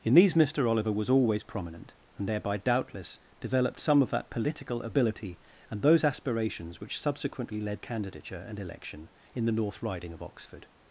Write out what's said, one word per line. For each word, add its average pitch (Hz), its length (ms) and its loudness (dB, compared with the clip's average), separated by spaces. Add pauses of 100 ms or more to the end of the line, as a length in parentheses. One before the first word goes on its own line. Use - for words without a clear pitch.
In 120 120 4
these 180 200 8
Mister 147 320 4
Oliver 113 240 2
was 107 200 0
always 117 320 4
prominent, 85 500 -8 (240)
and 98 100 -2
thereby 101 300 0
doubtless 113 640 -2 (200)
developed 127 400 0
some 147 220 4
of 127 80 2
that 117 220 -4
political 120 500 -4
ability 110 580 0 (300)
and 104 140 -4
those 156 200 6
aspirations 113 760 -2
which - 180 -8
subsequently 123 640 -4
led 104 200 -4
candidature 98 680 -8
and 101 160 -8
election 82 480 -10 (240)
in 117 140 -2
the 113 60 4
North 107 300 -2
Riding 87 300 -4
of 82 100 -12
Oxford. - 440 -14 (240)